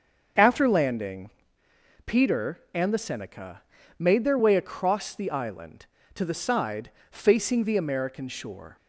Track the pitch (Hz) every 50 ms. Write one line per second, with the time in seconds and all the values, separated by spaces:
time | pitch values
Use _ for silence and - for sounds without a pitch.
0 | _ _ _ _ _ _ _ - 202 240 240 - 285 254 208 170 143 131 120 113
1 | 104 98 95 95 92 107 _ _ _ _ _ _ _ _ _ _ _ _ _ _
2 | _ - - 240 262 214 165 117 107 131 165 - _ _ - 170 175 196 220 214
3 | - - 143 110 98 - - 117 95 90 85 85 _ _ _ - - - _ _
4 | 165 180 190 240 214 285 277 262 220 214 202 185 - - - - 190 180 202 202
5 | - - - - 202 170 151 139 123 113 95 78 82 78 - - - _ _ _
6 | _ _ - - 190 160 165 - - - 247 226 135 110 107 107 117 - _ _
7 | _ _ - - - 214 220 226 - - 247 240 220 208 220 196 165 147 135 131
8 | 131 131 - - 135 127 - - - 117 95 92 85 82 80 _ _